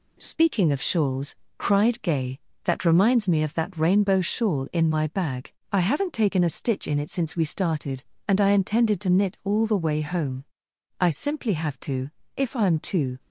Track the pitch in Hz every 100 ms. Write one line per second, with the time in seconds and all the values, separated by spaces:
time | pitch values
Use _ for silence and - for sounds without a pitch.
0 | _ _ - - 330 - 165 139 - 175
1 | 139 131 139 - - _ - 202 226 226
2 | - 143 127 135 _ - - - 170 165
3 | 214 254 185 160 151 - 160 160 160 202
4 | 196 190 175 - 226 143 135 170 160 156
5 | 156 196 165 127 - _ _ 196 175 277
6 | 381 - 208 185 175 - - 196 - 147
7 | 147 - 160 - 160 - 175 156 139 135
8 | - - - 196 202 202 185 226 226 202
9 | 185 180 196 - 196 208 220 202 160 151
10 | 151 175 143 131 - _ _ _ _ _
11 | 180 - 285 302 240 156 160 - - 131
12 | 131 _ - - 262 247 196 160 - 185
13 | 131 127 _